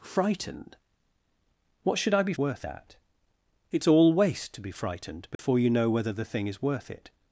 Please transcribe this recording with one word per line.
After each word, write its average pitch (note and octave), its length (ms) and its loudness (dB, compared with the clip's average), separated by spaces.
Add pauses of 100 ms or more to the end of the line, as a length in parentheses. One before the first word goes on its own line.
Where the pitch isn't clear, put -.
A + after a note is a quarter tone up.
"Frightened? - 760 -4 (1080)
What - 140 0
should G#3 160 0
I G3 80 2
be F#3+ 160 -2
worth C#3 260 -4
at? - 300 -14 (760)
It's - 160 0
all E3 260 8
waste F3+ 420 0
to A2+ 60 -14
be G2 100 -8
frightened F2 580 -8
before - 300 0
you A#2+ 100 4
know A#2 200 2
whether A2 240 0
the G#2+ 120 -4
thing G#2 220 -4
is G2 160 -6
worth C#3 260 -4
it." - 220 -16 (200)